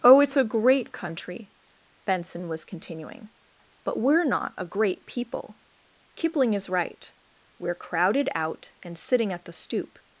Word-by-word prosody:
"Oh, 255 +3 +12
it's 285 0 +4
a 270 - +7
great 245 +3 +3
country," 180 +4 -8 0.5
Benson 180 -2 -2
was 160 -1 -2
continuing. 170 - -10 0.5
"But - - -2
we're 300 +8 +5
not 275 - 0
a - - -4
great 195 +2 0
people. 260 - -7 0.6
Kipling 295 -9 +2
is 200 -2 -1
right. 180 -2 -2 0.4
We're 175 0 -3
crowded 185 +12 +2
out 160 -1 -4
and 170 -2 -9
sitting 230 +3 +2
at 175 -1 -7
the 170 - -11
stoop. - - -4
200 Hz, 145 wpm, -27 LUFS, 175-255 Hz, 0.6 s, Oh